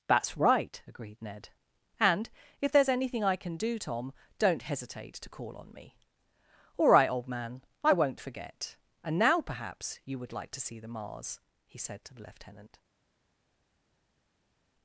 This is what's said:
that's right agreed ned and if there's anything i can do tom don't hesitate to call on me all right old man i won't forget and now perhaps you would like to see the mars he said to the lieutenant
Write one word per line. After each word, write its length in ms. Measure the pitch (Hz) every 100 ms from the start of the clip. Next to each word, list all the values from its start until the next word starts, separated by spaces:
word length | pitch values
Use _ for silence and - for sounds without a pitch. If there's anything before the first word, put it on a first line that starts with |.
| -
that's 300 | 123 - 151
right 440 | 180 240 107 - -
agreed 340 | 117 107 107
ned 280 | 110 107 - _ _ _ _ _
and 300 | 208 175 226 - - _
if 100 | 285
there's 160 | 294 269
anything 360 | 254 262 233
i 120 | 202 185
can 220 | 180 165
do 200 | 226
tom 380 | 226 - 120 127 - _ _
don't 240 | 202 170
hesitate 520 | - 143 120 113 110
to 140 | - -
call 280 | - 113 104
on 160 | 104
me 240 | - - _ _ _ _ _ _ _ _ -
all 120 | 311
right 200 | 165 127
old 200 | 127 127
man 360 | 120 117 127 _ _
i 100 | 302
won't 260 | 175 139 -
forget 560 | - 113 80 _ - - _ _
and 140 | - 160
now 220 | 233 339
perhaps 600 | - - 104 - - -
you 140 | - 135
would 140 | 123
like 200 | 113 -
to 80 | -
see 200 | - 113
the 80 | 110
mars 520 | 117 104 117 117 - _ _ _
he 120 | -
said 260 | - 101
to 100 | -
the 100 | 123
lieutenant 540 | 104 - - 98 104 _ _ _ _ _ _ _ _ _ _ _ _ _ _ _ _ _ _ _ _ _